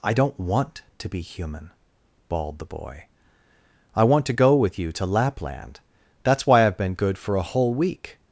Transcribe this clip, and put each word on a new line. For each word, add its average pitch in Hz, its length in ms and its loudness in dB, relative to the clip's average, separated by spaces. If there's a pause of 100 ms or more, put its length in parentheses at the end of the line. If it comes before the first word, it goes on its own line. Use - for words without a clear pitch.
"I 107 100 0
don't 131 260 0
want 101 440 -2 (140)
to - 120 -12
be 92 120 -6
human," 80 500 -12 (580)
bawled 76 300 -6
the 80 60 -12
boy. 76 400 -14 (880)
"I 113 100 4
want 135 220 4
to 131 60 -4
go 131 240 4
with 120 240 2
you 82 140 -4
to - 140 -4
Lapland. 90 760 -4 (440)
That's 135 220 2
why 117 200 6
I've 98 100 0
been 92 180 -2
good 98 240 -2
for 101 180 -4
a 92 60 0
whole 120 320 -2
week!" - 440 -6 (140)